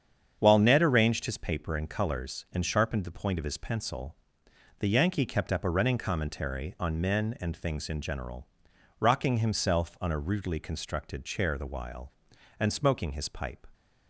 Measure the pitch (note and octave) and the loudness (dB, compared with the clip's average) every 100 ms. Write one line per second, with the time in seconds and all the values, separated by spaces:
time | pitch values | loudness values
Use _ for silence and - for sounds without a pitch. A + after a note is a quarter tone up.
0 | _ _ _ _ G#2+ G#2+ A2 C#3+ E3 B2 | _ _ _ _ 8 8 8 6 6 6
1 | A2+ A2+ - - - D#2 - D2+ D#2 - | 4 2 -6 -6 -4 -4 -2 -4 -4 -4
2 | F#2 B1+ C2+ - - F2+ E2+ - A2+ A2 | -2 -2 -6 -12 -6 -4 0 2 2 0
3 | E2+ - G2+ F2 D2 - - A2 - B1 | -4 -4 -2 0 -2 -6 -6 -6 -4 -8
4 | C2+ - _ _ _ _ _ _ G2+ A2+ | -8 -12 _ _ _ _ _ _ 2 4
5 | F3 - B2+ - - F#2 F#2+ E2+ A#2 B2 | 2 2 0 -2 0 -2 0 2 2 0
6 | - E2 D2+ - C#2 C2 D2+ - F2 D#2+ | 0 -2 -2 -4 -6 -4 -8 -4 -2 0
7 | F#2 G#2 A2 A#2 F2 D#2+ F2 D2+ - D#2 | 0 0 -2 -4 -6 -4 -4 -4 -4 -6
8 | C#2+ C#2 B1 B1 - _ _ _ _ _ | -4 -6 -8 -12 -16 _ _ _ _ _
9 | A2 C3 C#3+ A#2+ A2 G#2 - E2+ E2+ - | 2 4 2 2 2 0 2 2 0 -4
10 | F2+ D2+ D2+ G#2 F#2 D#2 - D#2+ - D#2 | -2 -2 -2 -2 -2 -4 -4 -8 -4 -6
11 | - D2 - - F2+ C#2+ C#2 C2+ A#1+ B1+ | -6 -10 -8 -2 -2 -2 -6 -6 -8 -12
12 | B1+ _ _ - - _ G#2+ - C#3+ C3 | -14 _ _ -20 -20 _ -2 2 2 2
13 | D#2+ D2 - - C2 - - - _ _ | -2 -4 -8 -8 -8 -10 -20 -20 _ _